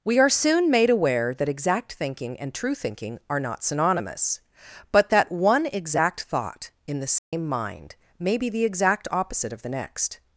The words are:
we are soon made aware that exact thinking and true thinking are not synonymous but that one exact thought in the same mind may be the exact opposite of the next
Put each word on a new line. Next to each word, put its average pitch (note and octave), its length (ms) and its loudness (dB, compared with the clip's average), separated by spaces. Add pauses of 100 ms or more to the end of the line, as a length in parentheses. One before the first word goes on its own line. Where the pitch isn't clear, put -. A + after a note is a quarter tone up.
we A#3 140 2
are C4+ 120 6
soon D#4+ 420 4
made A#3+ 180 6
aware C3 460 4
that C#3+ 140 0
exact D#3+ 440 -2
thinking C3 460 -6
and C3+ 160 -8
true C4 180 -2
thinking A2+ 460 -6 (100)
are C#3+ 100 -2
not B2+ 240 -6
synonymous D3+ 800 -2 (500)
but G3+ 200 6
that G#3 200 4
one G#3 360 2
exact D#3+ 560 -2
thought - 500 -8 (160)
in C#3+ 140 -6
the C3+ 60 -6
same - 380 -6
mind G2+ 500 -6 (220)
may F#3+ 200 -2
be B3 120 -4
the A3+ 160 -2
exact G3 460 0
opposite E3 440 -6
of A2 100 -16
the A#2+ 60 -8
next - 500 -8 (160)